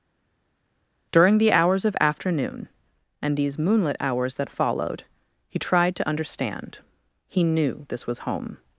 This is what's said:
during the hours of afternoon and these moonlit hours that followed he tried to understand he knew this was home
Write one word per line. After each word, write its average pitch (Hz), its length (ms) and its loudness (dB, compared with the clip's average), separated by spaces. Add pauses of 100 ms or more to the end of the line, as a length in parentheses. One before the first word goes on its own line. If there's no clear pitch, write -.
(1120)
during 196 280 6
the 220 120 4
hours 185 340 2
of 202 140 0
afternoon 151 680 -2 (520)
and 147 160 -2
these 143 220 -2
moonlit 175 420 2
hours 127 360 -2
that 139 120 -4
followed - 560 -2 (440)
he - 100 -8
tried 180 380 0
to - 120 -2
understand - 720 -6 (480)
he 180 140 0
knew 160 460 0
this - 180 -8
was 120 140 -4
home - 400 -6 (200)